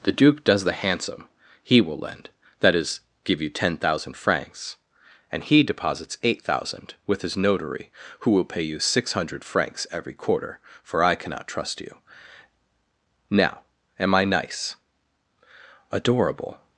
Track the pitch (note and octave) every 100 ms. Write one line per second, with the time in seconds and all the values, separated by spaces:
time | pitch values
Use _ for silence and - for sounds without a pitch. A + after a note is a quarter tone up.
0 | - - C#3 D3 - G2+ F#2 - G2 F2+
1 | - - - _ _ _ - B2 E2 D2
2 | - - - _ _ _ G2 E2+ D2+ -
3 | _ _ - E2 D2+ - F#2+ E2+ E2 D#2
4 | - D2 - D#2+ - - - - _ _
5 | _ - _ - - D3+ G#2+ - D#2+ C#2
6 | D#2+ - A#2+ - - C#2+ - - - -
7 | - G2 F2 G2 G2 F#2+ D2+ B1+ - -
8 | - - - G2 E2+ F2+ D#2 D#2 - B2
9 | - G2+ D#2+ D2 - F#2 C2+ - - E2+
10 | - C#2 - D#2+ - - - - - E2
11 | F2 E2+ - - - - D#2 - - -
12 | _ - - - _ _ _ _ _ _
13 | _ _ _ G2+ F2 - _ _ _ -
14 | F#2+ F#2+ G2 F#2 - - - - _ _
15 | _ _ _ _ _ - - - _ G2+
16 | - B2 E2 C2+ G1+ - _